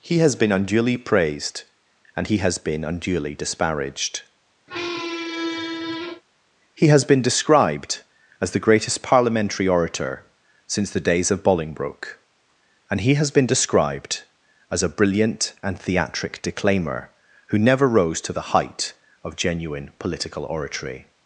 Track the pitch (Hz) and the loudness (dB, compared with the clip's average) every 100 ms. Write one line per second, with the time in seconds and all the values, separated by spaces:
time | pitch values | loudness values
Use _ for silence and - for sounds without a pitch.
0 | - 170 160 110 110 98 98 110 120 123 | 0 4 4 4 2 2 2 2 2 -2
1 | - 101 80 73 - - - _ _ _ | 2 2 2 -2 -10 -12 -18 _ _ _
2 | _ - 92 104 92 90 - 78 78 87 | _ -8 -2 0 0 0 -4 -4 -4 -6
3 | 92 90 73 71 73 - 85 76 69 - | -2 -2 -4 -8 -10 -4 -2 -2 -6 -6
4 | - - - _ _ _ _ 349 349 339 | -8 -8 -16 _ _ _ _ -8 -8 -8
5 | 339 339 330 330 330 330 330 330 330 330 | -8 -8 -8 -8 -8 -8 -10 -10 -8 -10
6 | 339 - _ _ _ _ _ - 160 147 | -12 -16 _ _ _ _ _ 0 4 4
7 | 131 135 120 - - 151 95 73 - - | 4 2 2 -2 4 4 4 -2 -8 -12
8 | _ _ _ _ 95 104 110 110 - - | _ _ _ _ -4 0 4 4 2 -8
9 | - 131 120 113 104 - 95 90 82 - | 4 4 4 0 -2 0 2 2 0 -4
10 | 69 65 _ _ _ _ - - 101 98 | -6 -8 _ _ _ _ -6 -4 -2 -2
11 | 92 87 90 95 104 90 78 71 71 - | 0 2 2 2 2 2 -2 -8 -10 -10
12 | - - _ _ _ _ _ _ _ 98 | -16 -16 _ _ _ _ _ _ _ 0
13 | 110 143 147 143 123 131 - 101 73 69 | 2 2 4 2 4 2 2 2 2 -4
14 | - - - _ _ _ _ 92 90 - | -8 -10 -10 _ _ _ _ -4 -2 2
15 | 101 98 110 - - - 98 92 - 90 | 2 4 0 0 -8 -6 -8 -6 -2 0
16 | 80 - 73 - 87 - 101 98 80 62 | -2 -6 -8 -6 -8 -2 0 0 0 -6
17 | - _ _ _ _ 104 110 131 135 110 | -10 _ _ _ _ 2 4 4 4 4
18 | 85 82 - 85 - 92 67 - - - | 2 -2 -6 -8 0 0 0 -8 -10 -10
19 | _ _ 87 82 92 85 80 71 71 _ | _ _ -12 -4 -2 -2 -6 -8 -10 _
20 | 98 80 - - 71 80 71 - 69 65 | -6 -6 -8 -8 -6 -6 -6 -8 -10 -12
21 | - _ | -18 _